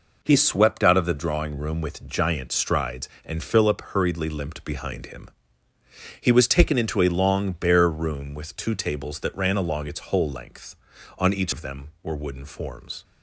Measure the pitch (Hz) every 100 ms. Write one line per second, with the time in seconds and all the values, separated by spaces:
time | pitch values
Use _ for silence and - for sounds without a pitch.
0 | _ _ - - - 95 107 - 90 92
1 | 85 73 82 76 76 71 76 80 78 -
2 | 67 80 82 76 65 - - 78 62 64
3 | - - - 82 - 113 107 104 - 98
4 | 90 85 80 76 73 - - 71 67 60
5 | 60 - 53 _ _ _ _ _ _ -
6 | - - - 120 - - 165 131 113 107
7 | 90 87 95 98 98 87 87 90 87 78
8 | 80 71 71 71 78 - - 110 87 73
9 | 69 73 - - 95 101 85 76 73 73
10 | - 95 78 65 55 - - - _ -
11 | - - 92 95 90 80 71 69 71 _
12 | 85 78 73 67 67 - 71 58 - -
13 | _ _